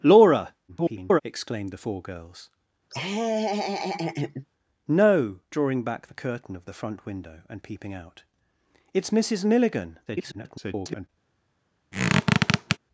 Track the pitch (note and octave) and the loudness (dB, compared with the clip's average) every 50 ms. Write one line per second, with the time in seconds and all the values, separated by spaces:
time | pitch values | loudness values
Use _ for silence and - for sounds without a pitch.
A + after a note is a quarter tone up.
0 | - D3 F#3+ A3 A3+ F#3 C#3+ A2+ F2+ - _ _ _ _ F#2 - E3+ E3+ A2+ G2 | 8 10 10 10 10 10 8 4 0 -6 _ _ _ _ -6 -4 -4 -4 -4 -6
1 | F#2 F#2 F#3 D#3 _ A#2 - - - - B2 G#2+ G2+ G2 G2 - - A#2 G2+ F#2 | 0 2 2 2 _ -4 -10 -10 -10 -8 -8 -8 -6 -8 -10 -8 -8 -6 -6 -6
2 | - - F#2 E2+ E2 E2+ F2 - - _ _ _ _ _ _ _ _ _ - - | -8 -12 -12 -12 -14 -18 -20 -20 -20 _ _ _ _ _ _ _ _ _ -12 -10
3 | E3 F#3 G3+ A3 A#3 A3+ A3 A3 G#3+ G#3 G3+ G#3 - F#3 G3+ - - F#3 - - | -8 -6 -4 -4 -2 -2 -2 -2 -2 -2 -2 -2 -4 -4 -6 -6 -6 -6 -6 -4
4 | - D#3+ - C#3+ C#3+ - - C3+ C3+ _ _ _ _ _ _ _ _ - D3 F3+ | -6 -6 -4 -4 -6 -6 -8 -14 -16 _ _ _ _ _ _ _ _ 0 2 4
5 | G#3 G#3+ G3 E3 B2 G#2 F#2+ F2+ _ _ - D3+ D3 C3+ C3 B2+ A2+ A#2+ A#2 - | 6 6 6 4 2 -2 -6 -12 _ _ -4 -2 -2 0 0 -2 -4 -4 -8 -8
6 | - _ - - - C3 A#2+ C3 _ - F#2+ F2 _ G2 F#2 - - A2 G#2 F#2+ | -12 _ -18 -10 -8 -8 -8 -8 _ -14 -16 -14 _ -18 -12 -8 -8 -8 -8 -10
7 | _ A2 G2+ F#2+ E2+ E2 D#2+ E2 _ _ A2+ G2 - - G#2+ F#2+ - G2+ G2 F#2 | _ -10 -10 -10 -12 -14 -18 -20 _ _ -16 -16 -12 -14 -14 -12 -12 -12 -12 -12
8 | E2+ E2 _ - _ _ _ _ _ _ _ _ _ _ _ _ _ _ - F#3+ | -14 -18 _ -20 _ _ _ _ _ _ _ _ _ _ _ _ _ _ -4 -2
9 | F#3 - G#3 A3 A3 - A3+ F#3+ F#3 G#3 A3 B3 B3 A3 - A#2+ F2+ E2+ E2 - | -2 2 0 0 0 0 -2 -2 2 2 4 4 2 2 0 -4 -6 -6 -14 -16
10 | _ - A2 F3+ - - - G2+ - - - - - G#2 F#2+ G#2 F#2+ - - G#2 | _ -8 -8 -8 -8 -10 -14 -16 -16 -14 -16 -12 -10 -8 -6 -6 -6 -8 -10 -10
11 | F#2 _ _ _ _ _ _ _ _ _ _ _ _ _ _ _ _ _ - G2 | -12 _ _ _ _ _ _ _ _ _ _ _ _ _ _ _ _ _ -6 -4
12 | - - - - - - - - - - - - _ _ - _ _ _ | 0 4 4 4 4 2 0 2 2 0 -2 -4 _ _ -6 _ _ _